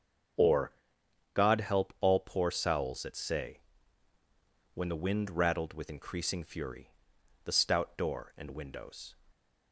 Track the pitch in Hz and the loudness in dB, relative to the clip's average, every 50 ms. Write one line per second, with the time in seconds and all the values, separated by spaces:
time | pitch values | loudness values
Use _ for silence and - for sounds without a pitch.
0 | _ _ _ _ _ _ _ - 87 82 76 71 65 - _ _ _ _ _ _ | _ _ _ _ _ _ _ 6 6 6 6 4 2 -2 _ _ _ _ _ _
1 | _ _ _ _ _ _ _ 101 101 107 110 110 104 - 101 98 95 - - _ | _ _ _ _ _ _ _ 2 4 4 4 2 2 0 2 2 2 0 -4 _
2 | - 95 95 95 - - - 95 90 87 - - - 90 80 73 67 64 62 - | 4 4 4 4 2 -2 -2 0 0 0 0 0 0 0 0 0 0 -4 -6 -8
3 | - 76 - - - - 82 76 65 60 - - _ _ _ _ _ _ _ _ | -10 -10 -10 -10 -6 -4 -4 -4 -4 -6 -12 -18 _ _ _ _ _ _ _ _
4 | _ _ _ _ _ _ _ _ _ _ _ _ _ _ _ 92 90 87 85 78 | _ _ _ _ _ _ _ _ _ _ _ _ _ _ _ -4 -4 -2 -2 -2
5 | 82 95 101 104 104 95 87 82 87 85 82 82 80 80 - 80 76 - 78 71 | 0 0 0 0 -2 -2 0 2 2 2 2 0 -4 -6 -6 -10 -8 -8 -10 -12
6 | - - - 90 82 - - 87 80 - - 82 73 67 58 64 65 _ _ _ | -10 -8 -6 -4 -4 -4 -4 -6 -8 -8 -8 -6 -6 -6 -8 -12 -16 _ _ _
7 | _ _ _ _ _ _ _ _ _ - - - - - 92 87 85 - - - | _ _ _ _ _ _ _ _ _ -2 0 0 2 2 2 2 2 -2 -4 -2
8 | 90 80 69 60 - - _ - 76 73 69 76 73 67 - 62 52 - - - | -2 -2 -2 -4 -10 -14 _ -12 -12 -10 -8 -10 -10 -10 -10 -12 -12 -14 -16 -16
9 | - - - _ _ _ _ _ _ _ _ _ _ _ | -18 -18 -20 _ _ _ _ _ _ _ _ _ _ _